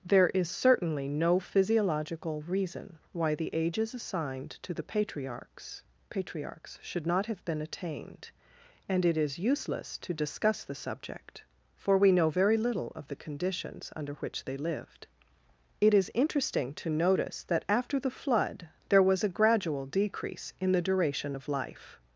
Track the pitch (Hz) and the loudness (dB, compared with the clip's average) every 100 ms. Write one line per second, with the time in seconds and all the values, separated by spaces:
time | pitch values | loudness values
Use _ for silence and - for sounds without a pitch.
0 | 180 196 185 185 170 - 254 - 165 151 | 6 6 6 2 -2 2 2 4 2 -2
1 | 139 147 165 180 - 196 190 226 202 151 | -2 0 2 2 2 0 4 2 2 0
2 | 156 165 165 151 156 190 185 - - - | -2 -6 -4 -6 -2 -2 -2 -6 -12 -18
3 | _ 170 160 151 160 165 165 165 226 247 | _ -2 0 0 -2 0 0 0 -4 -4
4 | - 185 143 131 151 - - 156 - 214 | -6 -4 -2 -6 -8 -12 -6 -6 -2 -2
5 | 208 156 135 120 - - - - _ _ | -2 -4 -6 -8 -12 -18 -16 -16 _ _
6 | _ 196 185 160 139 - - - - 175 | _ -6 -6 -6 -8 -10 -18 -16 -6 -4
7 | 156 175 202 202 - 151 151 - 170 139 | 0 0 -2 -6 -4 -4 -6 -6 -6 -6
8 | - - - _ _ - - _ - 185 | -10 -14 -18 _ _ -20 -20 _ -2 2
9 | 175 156 151 151 202 285 - 135 - - | 2 2 0 0 0 0 -2 -4 -6 -12
10 | - 160 151 - 214 214 - 143 135 113 | -6 -4 -4 0 0 0 -8 -8 -6 -8
11 | - - - - _ _ _ _ - 190 | -8 -12 -12 -20 _ _ _ _ 2 6
12 | 196 180 160 165 202 220 233 214 120 - | 6 6 4 4 2 2 0 -2 -4 -8
13 | 143 - - 143 180 180 - - - - | -10 -10 -8 -4 -2 -4 -8 -10 -10 -8
14 | 147 147 135 - - 135 160 131 101 - | -8 -6 -6 -6 -6 -4 -4 -4 -8 -20
15 | - _ _ _ _ _ _ _ 214 208 | -20 _ _ _ _ _ _ _ 6 6
16 | 185 220 302 294 - 165 127 151 165 156 | 4 0 2 0 0 -2 -2 -4 -2 2
17 | 175 185 - - - 170 - 214 - 277 | 4 4 0 -6 -2 -2 2 0 0 -2
18 | 262 - - 226 110 - 160 _ _ 196 | -2 -4 0 2 2 -4 -14 _ _ 6
19 | 190 190 208 180 214 233 170 143 135 190 | 6 4 0 4 4 4 2 -4 -2 0
20 | 208 - - - - _ 185 185 175 190 | 0 -2 -8 -8 -14 _ 2 2 2 2
21 | 156 139 147 139 139 139 113 - - - | 2 0 -4 -6 -4 -4 -4 -10 -20 -20
22 | _ | _